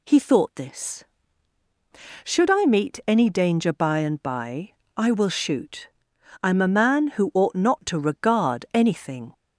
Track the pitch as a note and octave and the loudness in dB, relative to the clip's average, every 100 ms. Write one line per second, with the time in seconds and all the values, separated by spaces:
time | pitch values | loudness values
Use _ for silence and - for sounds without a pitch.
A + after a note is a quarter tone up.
0 | - D4 - A#3 - - C3 - - - | 4 2 6 2 2 -6 -14 -12 -12 -14
1 | _ _ _ _ _ _ _ _ _ - | _ _ _ _ _ _ _ _ _ -20
2 | - - - - F4 G4 F#4 G3+ G#3 - | -20 -18 -4 0 2 4 4 2 0 -6
3 | - A3 A#3 F3+ F3+ E3+ E3+ D#3+ D#3+ D#3 | 0 2 4 2 0 2 -2 -2 -2 0
4 | D3+ D3+ C3+ B2+ A#2 C3 G3 _ _ - | -2 -4 -6 -6 -8 -10 -14 _ _ -4
5 | A3+ G#3+ G3+ - - C#3+ - - - _ | -2 0 0 -2 -4 -4 -6 -18 -20 _
6 | _ _ _ - F#3+ F#3 F#3+ G3+ A#3+ C#4+ | _ _ _ -6 -2 0 2 2 2 2
7 | D4+ B3+ G3 F#3+ G3 F#3 G#3 - - E3 | 0 0 -2 0 0 0 -2 -2 -4 -4
8 | D3 D3+ A3 A3+ D#3 A#2+ - A#3 A#3 F3 | -4 -2 0 0 -2 -4 -4 0 2 0
9 | - B2+ A#2 _ _ | -10 -14 -14 _ _